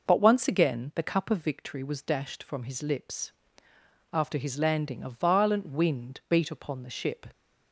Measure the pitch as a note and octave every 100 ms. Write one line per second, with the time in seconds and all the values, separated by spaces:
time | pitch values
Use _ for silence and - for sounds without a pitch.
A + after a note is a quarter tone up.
0 | - F3+ G#3 B3 - F3+ D3+ A#2 C3 -
1 | - G3 - G3+ D#3 - - C#3 C3+ D3
2 | - C#3+ C#3+ - - C3+ A#2+ C3 D3 C3+
3 | - - - _ _ - _ _ _ _
4 | _ E3 D3+ C#3+ C#3 C3 D#3 D#3 D3 A#2+
5 | C3 A#2+ E3+ F#3+ G#3+ G#3 F3 C#3 E3+ C3
6 | A#2+ - _ E3+ D#3 - - C3 B2+ -
7 | D3+ - - _ _ _ _